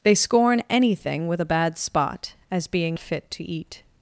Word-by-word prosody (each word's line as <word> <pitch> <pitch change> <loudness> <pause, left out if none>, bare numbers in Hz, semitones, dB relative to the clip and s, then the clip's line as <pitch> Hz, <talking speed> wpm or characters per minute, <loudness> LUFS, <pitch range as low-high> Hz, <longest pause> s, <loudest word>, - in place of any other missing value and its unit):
They 210 0 +7
scorn 235 +3 +4
anything 215 -9 +1
with 170 +1 -2
a 175 - -1
bad 165 0 0
spot - - -2 0.2
as 180 -3 -2
being 165 -2 -2
fit 165 -2 -7
to - - -8
eat. 160 -1 -10
175 Hz, 180 wpm, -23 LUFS, 165-225 Hz, 0.2 s, They